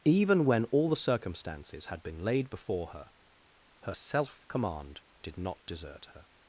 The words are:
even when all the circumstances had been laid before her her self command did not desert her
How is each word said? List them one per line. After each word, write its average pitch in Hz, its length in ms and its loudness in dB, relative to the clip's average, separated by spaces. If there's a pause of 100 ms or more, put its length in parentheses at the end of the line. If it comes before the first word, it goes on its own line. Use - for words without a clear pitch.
even 185 420 6
when 117 200 6
all 151 240 4
the 156 60 4
circumstances 85 880 -4
had 82 160 -8
been 80 220 -8
laid 131 260 0
before 90 380 -4
her - 240 -14 (720)
her 95 140 -6
self - 540 -4
command 78 540 -4 (200)
did - 140 -10
not 90 300 -6
desert 80 480 -12
her - 120 -20 (240)